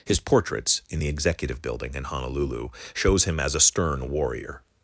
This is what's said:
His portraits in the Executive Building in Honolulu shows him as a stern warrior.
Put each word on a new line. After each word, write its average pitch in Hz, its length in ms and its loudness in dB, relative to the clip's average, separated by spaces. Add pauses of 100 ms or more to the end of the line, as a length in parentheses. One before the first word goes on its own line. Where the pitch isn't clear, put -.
His 101 140 2
portraits - 680 2
in 76 120 -2
the 73 80 0
Executive 73 540 -2
Building 62 320 -6
in 67 100 -8
Honolulu 64 680 -4 (240)
shows 95 320 4
him 85 140 0
as 69 140 0
a 69 60 -2
stern 69 500 2
warrior. 69 520 -4 (220)